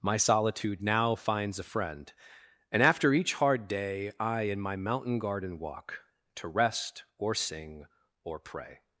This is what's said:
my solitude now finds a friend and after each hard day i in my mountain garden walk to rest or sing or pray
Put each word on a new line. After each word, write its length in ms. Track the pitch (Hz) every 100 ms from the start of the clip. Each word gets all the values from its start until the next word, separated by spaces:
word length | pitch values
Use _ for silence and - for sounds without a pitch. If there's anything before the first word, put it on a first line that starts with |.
my 160 | 98 107
solitude 640 | - 107 107 - 107 98
now 320 | 104 110 117
finds 460 | 113 - 107 104 98
a 40 |
friend 480 | - 110 87 73 73 _ - - - _ _
and 80 | 110
after 320 | 139 - 147
each 220 | 135 127
hard 320 | - 139 131 101
day 460 | 101 98 98 101 -
i 240 | 110 113
in 160 | 104 101
my 160 | 98
mountain 440 | 98 101 127 123 120
garden 400 | 104 101 92 82
walk 460 | 80 69 - - _ _ _ -
to 100 | 85
rest 560 | 85 117 - - - - _
or 160 | 104
sing 500 | 110 - 80 78 76 71 _ _ _
or 160 | 85 78
pray 420 | - 80 65 64 _ _